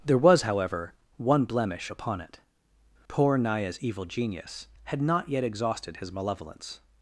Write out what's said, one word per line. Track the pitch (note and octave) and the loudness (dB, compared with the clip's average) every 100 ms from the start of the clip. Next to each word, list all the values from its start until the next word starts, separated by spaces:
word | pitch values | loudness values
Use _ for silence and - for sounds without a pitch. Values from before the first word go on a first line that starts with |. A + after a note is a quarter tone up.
There | D3 C3 | 4 6
was, | D#3+ F3+ | 8 8
however, | A2 G2+ F#2 F2 E2+ _ _ - | 4 0 0 -4 -8 _ _ -4
one | A#2+ C#3+ | 2 4
blemish | A2+ A#2 G#2+ F2 - | 4 0 -2 -4 -10
upon | G2 - G2 | -8 -6 -6
it. | E2+ - _ _ _ _ _ _ - | -10 -18 _ _ _ _ _ _ -6
Poor | - C#3+ C3+ | 2 2 4
Naya's | A2+ G#2+ G2 F2 | 2 0 -2 -4
evil | B2 G2 | -4 -4
genius | F2+ - A#2 F2 - - - - | -6 -4 -4 -6 -12 -16 -18 -18
had | - C#3 | -8 -2
not | D3 E3+ - | 0 0 -2
yet | C3+ | -2
exhausted | B2 G#2 A#2 A2 - E2 | -2 -2 -2 -2 -8 -10
his | F#2 | -10
malevolence. | F#2 G2 G2 D#2+ - - - _ _ | -4 -4 -4 -8 -14 -16 -18 _ _